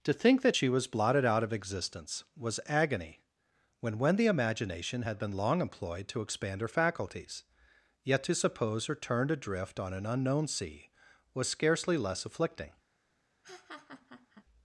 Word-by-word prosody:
To 145 - +4
think 250 - +6
that 245 -3 +6
she 135 - +4
was 130 0 +2
blotted 125 +3 +3
out 115 -1 +4
of 115 0 -2
existence 95 -4 -5
was 115 -2 -3
agony, 120 - 0 0.6
when 115 -3 -4
when 150 - +4
the 230 0 +5
imagination 110 - 0
had 110 -3 -4
been 105 -2 -4
long 105 - +1
employed 95 - -6
to 115 - -4
expand 95 -1 -5
her 115 - -2
faculties; 165 - -1 0.6
yet 135 0 +2
to 175 - +1
suppose 120 - 0
her 155 - -3
turned 125 +4 -1
adrift 100 - -4
on 95 -1 -5
an 95 +2 -7
unknown 130 +6 0
sea, 80 - -5 0.4
was 130 -1 -1
scarcely 165 +2 +2
less 95 - -3
afflicting. - - -4
120 Hz, 150 wpm, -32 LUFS, 100-150 Hz, 0.6 s, think